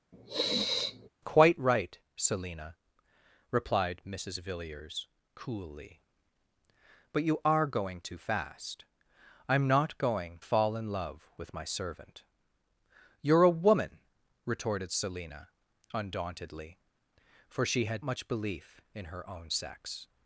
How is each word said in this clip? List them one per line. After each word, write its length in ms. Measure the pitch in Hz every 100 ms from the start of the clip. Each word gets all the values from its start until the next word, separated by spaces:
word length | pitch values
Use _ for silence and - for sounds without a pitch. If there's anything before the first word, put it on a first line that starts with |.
| _ - - - - - - - - - - _
'Quite 340 | - 151 160 170
right, 400 | 127 120 90 - _ -
Selina,' 580 | - 101 90 82 78 - _ _ _ _ _ _ _
replied 520 | 123 - 107 90 90
Missus 340 | 95 95 - 92
Villiers, 680 | 90 87 82 73 76 - - _ _ -
coolly; 680 | - 107 82 73 - - _ _ _ _ _ _ _ _ - - _
'but 120 | 170
you 160 | 160 151 156
are 200 | 156 151
going 360 | 123 95 90
too 160 | - 87
fast. 680 | - 104 71 - - - - _ _ _ - - -
I'm 180 | 139 135
not 320 | 135 151 -
going 420 | 131 104 87 87
fall 380 | - 113 107 113
in 140 | 110
love 380 | 101 85 78 - -
with 160 | 82
my 120 | -
servant.' 580 | - - 90 - - - _ _ _ _ _ _ _ - - _
'You're 220 | 139 165
a 80 | 180
woman,' 480 | 165 190 196 92 - _ _ _ _
retorted 480 | - 117 117 101 92
Selina, 560 | - 101 90 82 73 80 _ _ _ _
undauntedly, 840 | 113 101 95 87 87 78 78 80 - _ _ _ _ _ - _
for 160 | -
she 200 | 127 127
had 200 | 107 110
much 260 | 135 123 -
belief 520 | 117 104 82 - - _
in 120 | 107 85
her 220 | 90 -
own 220 | 90 82
sex. 560 | - 85 85 - - - _